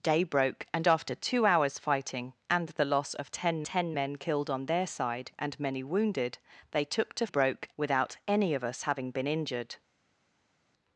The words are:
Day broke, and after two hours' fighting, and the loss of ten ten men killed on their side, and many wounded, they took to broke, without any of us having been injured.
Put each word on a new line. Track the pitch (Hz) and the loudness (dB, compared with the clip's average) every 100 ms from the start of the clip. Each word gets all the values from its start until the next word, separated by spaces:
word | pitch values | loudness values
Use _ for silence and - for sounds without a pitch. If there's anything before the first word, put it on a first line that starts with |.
Day | 170 156 | 4 2
broke, | 180 139 135 - - | 4 2 2 -2 -6
and | 165 165 | 2 4
after | 160 - | 4 2
two | - - 247 | -6 0 2
hours' | 214 170 143 - | 4 4 4 0
fighting, | - 139 131 127 123 _ - | 0 0 -2 -8 -8 _ -2
and | 175 160 | -2 0
the | - | 0
loss | 143 143 147 | 2 2 0
of | - - | -8 -8
ten | - 175 165 | -2 -2 -2
ten | 151 185 175 | -2 -2 -2
men | 151 139 | -2 -2
killed | 143 - 147 147 | -4 -2 -2 0
on | 135 135 | -4 0
their | 170 185 | 0 -2
side, | - 123 120 131 - | -2 -4 -4 -8 -6
and | 147 139 | -6 -4
many | 139 135 | -4 -4
wounded, | 135 185 220 170 123 - _ - - | -2 0 0 0 -2 -6 _ -20 -4
they | 147 | -2
took | 147 - - | 0 -2 -2
to | - | -2
broke, | 233 143 135 - - - | -2 2 2 2 -10 -6
without | 143 135 131 - - | 0 2 0 -4 0
any | 208 190 | 2 2
of | 139 | 0
us | 127 - | -2 -4
having | - 139 127 | -4 -2 -2
been | 131 135 | -2 -2
injured. | 156 151 123 117 - _ _ _ _ _ _ _ _ _ _ _ | -2 -2 -4 -6 -14 _ _ _ _ _ _ _ _ _ _ _